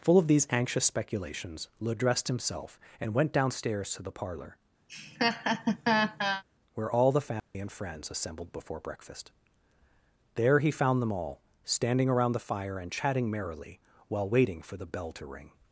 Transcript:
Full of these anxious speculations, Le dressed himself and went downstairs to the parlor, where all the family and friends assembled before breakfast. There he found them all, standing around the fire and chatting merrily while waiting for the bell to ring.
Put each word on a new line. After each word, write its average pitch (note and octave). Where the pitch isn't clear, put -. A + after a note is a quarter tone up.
Full E3+
of F3
these D3
anxious B2
speculations, F#2
Le A2+
dressed B2
himself G2
and A2
went D3
downstairs B2+
to -
the F#2+
parlor, F2
where A2
all B2
the C#3+
family A2
and G2
friends D#2+
assembled E2+
before -
breakfast. -
There C3
he D3+
found C3
them A2+
all, E2
standing B2+
around B2
the A#2
fire G2
and F2+
chatting C3
merrily F2+
while G2+
waiting G#2+
for -
the E2
bell E2+
to -
ring. D2